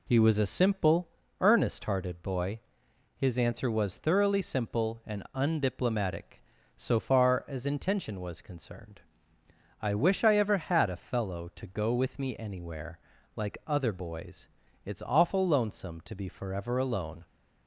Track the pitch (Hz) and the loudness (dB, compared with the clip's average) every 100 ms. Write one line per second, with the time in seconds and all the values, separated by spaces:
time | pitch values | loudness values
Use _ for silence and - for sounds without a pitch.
0 | - 120 110 104 104 - 190 196 156 170 | 4 6 6 6 2 4 2 4 2 2
1 | 180 _ _ _ 190 226 110 - - 98 | -2 _ _ _ 4 4 2 -2 -2 -2
2 | 90 87 - 92 90 113 _ _ _ _ | -2 -6 -4 -2 -2 -4 _ _ _ _
3 | _ _ 135 117 120 113 127 110 104 - | _ _ -2 2 0 0 0 2 0 0
4 | - 190 202 202 - 135 113 120 110 113 | 0 2 2 0 0 -2 -2 -2 -2 -4
5 | - 104 - 131 143 160 131 - 123 110 | -8 -8 -6 -2 0 0 -2 0 -2 0
6 | 98 87 - - _ _ _ _ - 117 | 0 -4 -12 -20 _ _ _ _ 0 0
7 | - 131 127 127 - 135 135 143 - 202 | 4 4 6 2 -2 -4 -2 -2 0 -2
8 | - 95 90 85 - 85 - 95 - 101 | -2 -6 -6 -8 -10 -12 -12 -14 -16 -20
9 | _ _ _ _ _ _ _ _ 107 104 | _ _ _ _ _ _ _ _ -2 2
10 | 151 196 226 208 202 196 - 175 101 90 | 2 4 4 4 2 -2 2 2 2 -2
11 | - 123 101 85 87 - 90 - 110 123 | -4 -2 -2 -4 -8 -10 -10 -2 0 0
12 | 127 - 135 - 110 95 85 78 78 82 | -2 -2 -6 -4 -8 -6 -8 -8 -8 -12
13 | _ - _ - 104 - - 147 127 90 | _ -20 _ -6 -4 -6 -4 0 0 -2
14 | 85 82 87 87 - _ _ _ - 104 | -6 -6 -8 -14 -18 _ _ _ -10 -8
15 | - 135 170 190 185 143 110 - 90 82 | 0 2 4 2 2 2 0 -4 -8 -10
16 | - 95 95 - 95 98 110 123 131 107 | -10 -8 -8 -6 -6 -4 -2 -2 0 -2
17 | 80 78 85 _ _ _ | -4 -10 -16 _ _ _